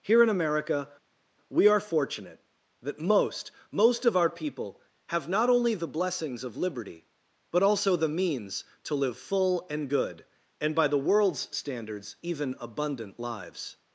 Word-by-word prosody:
Here 230 +3 +7
in 230 - +5
America, 150 -6 0 0.6
we 210 - +7
are 210 -1 +5
fortunate 160 -8 -3 0.4
that 145 +4 -6
most 200 +6 +2 0.2
most 235 +3 +4
of 195 - +5
our 170 -2 +5
people 300 -2 -7 0.3
have 170 -1 -2
not 220 +7 +3
only 240 -2 +4
the 170 -5 -4
blessings 160 -7 -3
of 125 -4 -7
liberty 120 - -5 0.4
but 175 +3 +3
also 200 -2 +4
the 160 -1 +1
means 150 - -2 0.2
to 150 - -3
live 135 -4 0
full 185 +4 0
and 150 -2 -4
good 140 - -1 0.3
and, 155 0 0
by 160 -2 +5
the 145 0 +2
world's 195 +6 +2
standards, 110 -6 -6
even 150 -6 -3
abundant 120 -3 -5
lives. 120 -3 -7
160 Hz, 155 wpm, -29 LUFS, 135-195 Hz, 0.6 s, Here